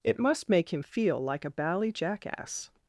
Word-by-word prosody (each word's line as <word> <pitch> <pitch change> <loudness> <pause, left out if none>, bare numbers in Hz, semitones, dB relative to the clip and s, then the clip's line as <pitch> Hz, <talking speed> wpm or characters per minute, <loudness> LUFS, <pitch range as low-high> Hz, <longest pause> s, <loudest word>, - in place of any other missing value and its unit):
It - - +3
must 275 +1 +2
make 175 -3 +4
him 155 - -1
feel 200 - +1
like 135 +2 -3
a 145 - -4
bally 170 +10 0
jackass." 200 +2 -5
175 Hz, 185 wpm, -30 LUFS, 150-220 Hz, -, make